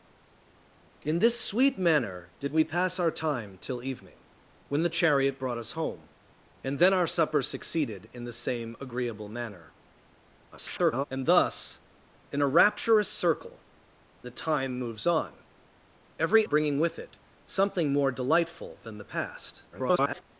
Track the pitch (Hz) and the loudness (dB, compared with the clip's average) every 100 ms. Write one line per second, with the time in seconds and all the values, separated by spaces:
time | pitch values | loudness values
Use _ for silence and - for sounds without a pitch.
0 | _ _ _ _ _ _ _ _ _ _ | _ _ _ _ _ _ _ _ _ _
1 | 147 170 226 226 - 208 269 269 180 151 | -2 4 4 4 0 2 2 4 2 4
2 | 107 90 87 _ 139 156 156 170 180 180 | 0 -6 -12 _ -2 2 2 0 0 2
3 | 170 151 160 131 104 95 - 123 131 123 | 0 0 -2 -2 -4 -10 -6 -4 -4 -6
4 | 92 - _ _ _ _ _ 143 170 - | -10 -20 _ _ _ _ _ -2 0 2
5 | 165 139 135 135 131 117 113 160 147 87 | 2 4 2 -2 -4 -4 -6 -4 -4 -6
6 | - _ _ _ _ _ 131 139 180 190 | -16 _ _ _ _ _ -6 2 4 4
7 | 165 - 151 151 127 120 - 170 127 98 | 2 2 2 2 0 -4 -2 -2 -2 -6
8 | 95 123 120 117 - 120 113 117 131 120 | -10 -10 -6 -4 -2 -2 -6 -8 -8 -4
9 | 120 107 104 117 120 90 80 _ _ _ | -4 -6 -8 -6 -8 -10 -18 _ _ _
10 | _ _ _ _ _ 80 - - 170 127 | _ _ _ _ _ -10 -8 0 0 0
11 | 139 131 135 180 127 - - - _ _ | -2 -2 4 4 4 -2 -4 -8 _ _
12 | _ _ _ 143 143 147 202 - - 220 | _ _ _ 0 4 6 4 2 2 4
13 | 202 - 175 - - - _ _ _ _ | 4 0 0 0 -4 -16 _ _ _ _
14 | _ _ 123 - 160 147 135 127 120 110 | _ _ -10 -6 -2 0 0 -2 -4 0
15 | 170 165 90 - - _ _ _ _ _ | 2 2 0 -10 -20 _ _ _ _ _
16 | _ - 160 220 208 151 151 143 160 - | _ -4 2 4 4 2 2 2 0 -2
17 | 90 - _ _ - - 202 190 151 139 | -12 -16 _ _ -4 0 0 2 2 2
18 | 139 127 127 160 170 - 95 - 117 104 | 0 0 2 2 0 -6 -12 -12 -12 -12
19 | 104 170 104 - - - - - 127 - | -8 -6 -6 -8 -14 -14 -18 -6 0 2
20 | 139 123 _ | 0 -4 _